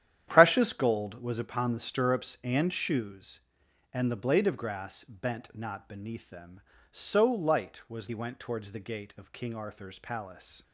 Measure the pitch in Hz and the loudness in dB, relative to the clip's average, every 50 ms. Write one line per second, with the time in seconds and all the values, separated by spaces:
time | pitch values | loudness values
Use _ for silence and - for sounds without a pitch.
0 | _ _ _ _ _ - - 160 170 170 - 262 240 - - - 135 120 110 104 | _ _ _ _ _ 6 10 10 10 12 10 4 2 2 2 2 2 2 4 2
1 | 104 101 104 117 120 120 117 110 113 - - 123 123 120 117 110 - - - 131 | -2 -6 -8 -6 -6 -4 -4 -4 -4 -4 -2 -2 0 0 0 -2 -4 -4 0 2
2 | 127 127 127 127 - - - - - 123 123 139 165 180 - - - - 160 127 | 2 2 2 2 0 -6 -8 -6 -4 -2 0 0 0 0 -2 -2 -2 0 0 -2
3 | 110 101 98 98 95 - - - _ _ _ _ _ _ _ _ _ _ - 127 | -2 -4 -12 -16 -18 -20 -20 -20 _ _ _ _ _ _ _ _ _ _ -4 -2
4 | 127 120 120 101 98 127 143 190 208 202 131 - 117 110 101 95 98 98 - - | 0 0 -2 -2 0 2 4 4 4 2 -2 -2 -6 -6 -6 -6 -8 -10 -12 -14
5 | - - 113 92 - 123 120 113 - - - 104 117 110 101 95 - _ - 101 | -16 -16 -14 -4 -4 -4 -4 -4 -10 -14 -10 -8 -6 -6 -6 -8 -10 _ -12 -10
6 | 101 110 117 113 - - 95 87 87 87 90 90 _ _ _ - _ _ - - | -8 -8 -8 -10 -12 -14 -16 -16 -16 -16 -20 -20 _ _ _ -20 _ _ -14 -10
7 | - - - 202 220 254 247 208 165 156 156 127 95 - - - - _ 117 113 | -8 0 4 4 4 4 2 0 2 2 2 2 0 -4 -16 -20 -16 _ -10 -10
8 | 107 - 117 104 117 120 131 - - - 120 110 104 101 101 110 95 - 113 107 | -8 -6 -6 -6 -6 -6 -8 -10 -6 -6 -6 -6 -6 -8 -12 -10 -8 -8 -8 -8
9 | 104 104 - - 98 - - - 127 120 113 113 107 104 - - 101 95 92 - | -8 -12 -16 -20 -18 -18 -12 -8 -6 -6 -6 -6 -8 -10 -10 -12 -14 -14 -14 -14
10 | - - 120 113 104 92 87 - - - - - _ _ | -8 -6 -6 -6 -6 -10 -14 -16 -16 -16 -18 -18 _ _